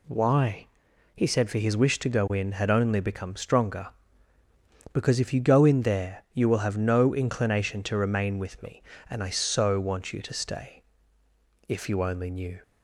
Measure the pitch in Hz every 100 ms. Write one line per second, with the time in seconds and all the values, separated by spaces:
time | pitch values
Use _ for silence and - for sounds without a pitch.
0 | - 113 113 143 127 104 - _ _ _
1 | _ - - - 113 113 107 104 135 -
2 | 135 120 98 101 95 98 101 107 117 104
3 | 98 - 92 92 - 127 107 95 98 _
4 | _ _ _ _ _ _ _ _ - 135
5 | 127 123 123 131 123 139 151 139 113 98
6 | 92 98 _ 127 117 113 104 104 110 117
7 | 127 139 127 - 117 104 101 104 95 104
8 | 98 101 101 98 95 - - - - -
9 | - 117 95 - - - 104 98 95 95
10 | - 95 - - - 95 - - _ _
11 | _ _ _ _ _ _ - 107 - 98
12 | 92 90 90 92 90 90 _ _